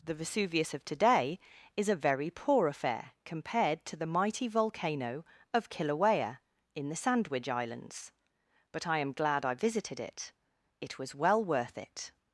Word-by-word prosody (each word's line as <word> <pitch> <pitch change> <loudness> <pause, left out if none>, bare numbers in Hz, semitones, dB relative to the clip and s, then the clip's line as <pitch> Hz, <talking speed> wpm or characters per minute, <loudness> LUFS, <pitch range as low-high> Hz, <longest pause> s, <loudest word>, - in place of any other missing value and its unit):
The 165 0 -5
Vesuvius 160 -1 0
of 150 - -7
today 185 - +4 0.4
is 210 0 +1
a 210 - +4
very 145 -1 +1
poor 280 - +4
affair 145 -1 -3
compared 165 0 -1
to - - -8
the 165 0 -5
mighty 200 +9 +1
volcano 165 - -1 0.3
of 235 -3 +1
Kilauea, 185 +6 +2 0.4
in 145 -2 -5
the 155 - -5
Sandwich 185 - 0
Islands, 120 -1 -5 0.6
but 160 +2 -6
I 160 -1 +3
am 140 -2 -1
glad 145 -1 +1
I 130 - +2
visited 220 - -2
it. - - -8 0.5
It - - -9
was 135 +2 -8
well 195 +10 +4
worth 125 - -1
it. - - -10
160 Hz, 155 wpm, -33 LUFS, 145-210 Hz, 0.6 s, today